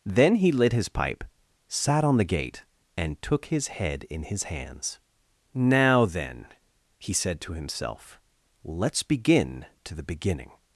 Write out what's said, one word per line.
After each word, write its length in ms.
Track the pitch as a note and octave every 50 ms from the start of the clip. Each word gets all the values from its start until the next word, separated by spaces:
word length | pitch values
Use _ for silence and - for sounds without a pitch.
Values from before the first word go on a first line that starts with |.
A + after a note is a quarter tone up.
| _
Then 300 | G2 F#2 A2+ C3+ F3 A#3
he 160 | A3 F#3 F3+
lit 220 | D3 B2 A#2+ A#2+ A2+
his 160 | A#2+ F#2+ -
pipe, 340 | _ - C2+ C2 A1+ _ - - _ _ _ _ _ _ _
sat 360 | _ - - - - C#3+ D3+ D3+
on 140 | D3 C3+
the 80 | A#2 G2+
gate, 380 | F2 F#2 D#2 C2+ A#1+ - - - _ _ _ _ _ _
and 240 | - E2 D#2 D2 _
took 240 | - - D3 C#3+ -
his 220 | - D#3+ D3+ C#3
head 380 | - - - G#2 D#2 C#2+ C#2 - -
in 140 | D2+ D#2+ D#2
his 200 | - G#2 G2 -
hands. 560 | - E2+ C#2 B1+ C2 B1+ - - - - _ _ _ _ _ _ _ _ _ _ _ _
"Now 520 | C3 B2 B2+ C3+ C3+ C3+ C3 C3 B2 A#2
then," 420 | F#2+ E2 F2+ C#2+ B1+ B1 A#1 G#1+ - - _ _ _ _ _ _ _ _
he 160 | _ - - F#2
said 280 | - - F#2+ F2 D2+
to 120 | - - E2+
himself, 640 | D#2 D2 - - - C2+ A1+ A1 - - - - _ _ _ _ _ _ _ _ _ -
"let's 400 | - D#2+ E2+ G#2 D3+ - - -
begin 640 | - D#3 B2 A2 D#3 E3 C#3 D#2+ B1+ C2 B1+ - - _ _ _
to 120 | - F2+
the 80 | D2+ D2
beginning." 480 | - E2+ D#2 - G2 F2 C2+ A#1+ - - _ _ _ _